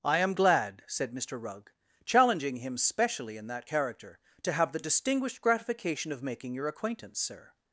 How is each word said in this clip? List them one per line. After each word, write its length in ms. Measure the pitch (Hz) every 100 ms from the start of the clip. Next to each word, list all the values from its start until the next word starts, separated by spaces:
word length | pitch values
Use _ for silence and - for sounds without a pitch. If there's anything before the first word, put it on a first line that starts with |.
'I 140 | 143 160
am 160 | 190
glad,' 480 | 185 190 156 104 98 -
said 260 | - 127
Mister 240 | 127 - 123
Rugg, 340 | 113 101 - _ _ _
challenging 500 | - 240 247 185 139
him 200 | 123 127
specially 640 | 123 - - 233 - 113 107
in 80 | 110
that 220 | 123 -
character, 540 | 156 135 110 101 87 _ _
'to 100 | -
have 180 | 151 165
the 160 | 156 151
distinguished 540 | 139 - 269 254 -
gratification 720 | 226 226 226 233 175 147 160
of 100 | 135
making 320 | 135 117 127
your 140 | 127 147
acquaintance, 500 | - 220 226 101 -
sir. 340 | - 95 110 _ _